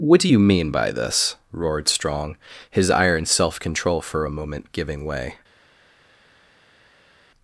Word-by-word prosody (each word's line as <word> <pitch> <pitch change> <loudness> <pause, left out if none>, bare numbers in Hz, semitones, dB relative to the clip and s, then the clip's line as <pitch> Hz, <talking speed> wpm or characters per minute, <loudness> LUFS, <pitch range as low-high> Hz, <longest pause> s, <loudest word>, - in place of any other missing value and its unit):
"What 170 +4 +7
do 190 - +2
you 135 - +6
mean 95 -6 +4
by - - -1
this?" - - 0 0.2
roared 75 -1 -3
Strong, 75 +1 -1 0.3
his 95 - +2
iron 85 -3 +3
self - - +2
control 85 0 -2
for 75 +1 -4
a 75 - -5
moment 75 0 -10
giving 75 -1 -7
way. 70 -5 -8
80 Hz, 135 wpm, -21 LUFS, 75-95 Hz, 0.3 s, What